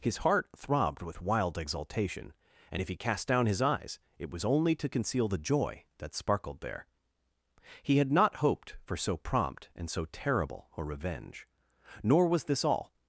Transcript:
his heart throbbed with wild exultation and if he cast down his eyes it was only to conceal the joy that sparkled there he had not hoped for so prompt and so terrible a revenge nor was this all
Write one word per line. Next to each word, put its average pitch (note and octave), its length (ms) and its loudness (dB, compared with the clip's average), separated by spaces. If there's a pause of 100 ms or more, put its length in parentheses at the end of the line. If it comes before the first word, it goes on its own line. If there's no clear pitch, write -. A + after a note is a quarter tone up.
his - 160 0
heart F#3 400 2
throbbed A#2+ 460 0
with E2 180 -10
wild F#2 380 0
exultation D#2+ 720 -4 (380)
and - 100 -4
if F#2 80 -2
he F2+ 80 -4
cast - 320 -4
down B2 180 4
his G#2 160 2
eyes - 380 -2 (180)
it D2+ 140 -8
was F2+ 140 -4
only D#3+ 300 4
to D3 120 -4
conceal A#2 400 0
the G2 100 0
joy G2 460 -2 (140)
that - 180 -10
sparkled F#2 460 -2
there G1+ 260 -10 (960)
he C#3 140 4
had C#3 140 4
not F#3+ 260 4
hoped - 480 0
for F2+ 100 -4
so F2+ 220 -2
prompt - 580 -2
and E2 140 -6
so E2 160 -4
terrible D#2+ 720 -4
a E2 60 -6
revenge D2 640 -6 (540)
nor D#3+ 260 6
was E3 180 2
this C#3 180 0
all - 300 0 (160)